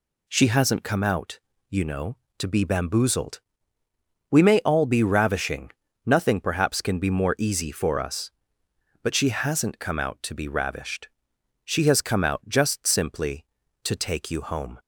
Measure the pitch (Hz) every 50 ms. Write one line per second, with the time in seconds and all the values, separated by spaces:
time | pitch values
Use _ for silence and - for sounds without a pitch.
0 | _ _ _ _ _ _ - - 135 120 110 139 131 - 113 - - - 110 98
1 | 104 104 95 80 - - - _ _ _ _ _ _ _ 101 98 87 76 71 69
2 | 73 95 131 _ _ _ _ _ - 95 95 104 95 85 98 90 87 82 95 113
3 | 123 127 - 85 67 - - - _ _ _ _ _ _ _ _ _ _ _ _
4 | _ _ _ _ _ _ - 147 170 202 214 208 - - 151 160 151 127 120 120
5 | 113 95 98 104 107 104 101 - - - 78 67 65 62 - _ _ _ _ _
6 | _ 113 135 165 - 147 110 90 - 90 82 90 95 - - - - - 92 90
7 | 92 95 95 92 95 90 - - 110 107 101 85 85 76 71 - - 82 71 71
8 | 67 67 - - - - _ _ _ _ _ _ _ _ _ _ _ _ _ _
9 | _ 117 - - 139 135 113 - - 139 156 - - 104 - _ - - 82 78
10 | 69 65 - _ - - 78 73 76 71 69 73 67 67 - - - - - -
11 | - _ _ _ _ _ _ _ _ _ _ _ _ - - 165 156 147 139 -
12 | - - 117 101 87 76 69 - _ 107 101 131 147 143 - _ _ - - 104
13 | 85 73 - - 80 73 69 73 _ _ _ _ _ _ _ _ _ - 104 -
14 | - - 85 76 - - 82 76 - - 82 78 71 60 60 58 _